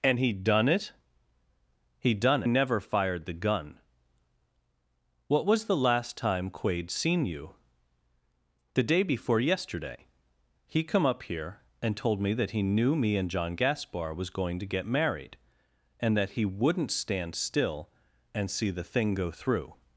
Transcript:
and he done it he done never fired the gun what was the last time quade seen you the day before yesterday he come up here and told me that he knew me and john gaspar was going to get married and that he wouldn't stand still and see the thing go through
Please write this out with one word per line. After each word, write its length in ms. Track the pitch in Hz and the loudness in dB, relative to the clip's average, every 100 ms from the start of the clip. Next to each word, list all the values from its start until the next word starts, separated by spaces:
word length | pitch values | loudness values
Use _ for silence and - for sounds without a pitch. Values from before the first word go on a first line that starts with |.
and 140 | 135 123 | 2 2
he 160 | 127 | 0
done 340 | 98 98 107 120 | 2 4 4 4
it 260 | 190 - - _ _ _ _ _ _ _ _ _ _ | 2 -2 -16 _ _ _ _ _ _ _ _ _ _
he 140 | 127 | 0
done 300 | 104 120 139 104 | 2 2 2 2
never 340 | 123 131 110 | 2 2 -2
fired 460 | - 104 95 90 80 | 0 0 0 -2 -6
the 80 | |
gun 460 | 85 104 101 76 - _ _ _ _ _ _ _ _ _ _ _ _ _ _ _ | -4 -2 -2 -4 -18 _ _ _ _ _ _ _ _ _ _ _ _ _ _ _
what 200 | 143 160 | 0 2
was 200 | 220 - | 0 2
the 100 | 175 | 2
last 400 | 127 120 117 - | 4 2 -2 -4
time 340 | 113 92 92 | 0 0 -2
quade 420 | - 107 87 82 | -2 -2 -2 -4
seen 340 | - 160 175 113 | -4 0 0 0
you 300 | 73 78 - _ _ _ _ _ _ _ _ _ _ _ | -4 -10 -18 _ _ _ _ _ _ _ _ _ _ _
the 100 | - | 0
day 180 | 117 170 | 2 2
before 380 | 196 123 - 113 | 2 -2 2 2
yesterday 680 | 135 185 - 85 71 60 _ _ _ _ _ _ _ | 2 -2 -4 -8 -8 -12 _ _ _ _ _ _ _
he 160 | 160 | -4
come 220 | 160 196 143 | 0 2 2
up 180 | 120 | 0
here 380 | - 82 80 - _ _ | -6 -6 -6 -12 _ _
and 140 | 113 104 | -4 0
told 260 | 120 104 | 0 2
me 120 | 98 | 0
that 180 | 113 98 | 0 -2
he 100 | 110 | 0
knew 320 | 98 104 120 | 2 2 2
me 240 | 160 110 104 | 2 2 0
and 120 | 90 | 0
john 260 | 90 85 87 | -2 -4 0
gaspar 580 | 127 147 - 90 80 | -2 -2 -6 -6 -6
was 160 | 80 90 | -6 -6
going 300 | - 90 90 | -4 -4 -4
to 60 | 98 | -4
get 200 | 95 92 | -4 -2
married 520 | 131 156 82 65 - _ _ _ _ _ _ | -2 -2 -4 -10 -20 _ _ _ _ _ _
and 160 | 113 107 | 2 2
that 160 | 98 | 2
he 140 | - 104 | 0 -2
wouldn't 460 | 95 131 180 135 | 2 0 2 -2
stand 420 | - - 95 85 | -4 -2 -4 -4
still 560 | 80 - 147 110 73 76 _ _ _ _ | -6 -4 0 -2 -4 -12 _ _ _ _
and 140 | 110 98 | -4 -4
see 220 | - 104 | -2 -2
the 140 | 87 | -2
thing 320 | 82 127 107 95 | -2 0 0 0
go 160 | 87 | -2
through 420 | - - 107 69 - _ | -4 -2 -2 -4 -16 _